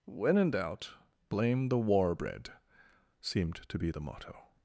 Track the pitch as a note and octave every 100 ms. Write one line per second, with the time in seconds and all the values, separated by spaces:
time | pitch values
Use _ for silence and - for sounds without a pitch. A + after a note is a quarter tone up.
0 | - A#2+ A#2 G3+ F#3 G#2 E2+ F#2 - -
1 | _ _ _ G#2 A#2 B2+ C3 B2 A2 G2
2 | F2+ E2+ G1+ G1+ - - _ _ - _
3 | _ _ - G#2 E2 - - E2+ E2+ D#2
4 | D2 - - - - _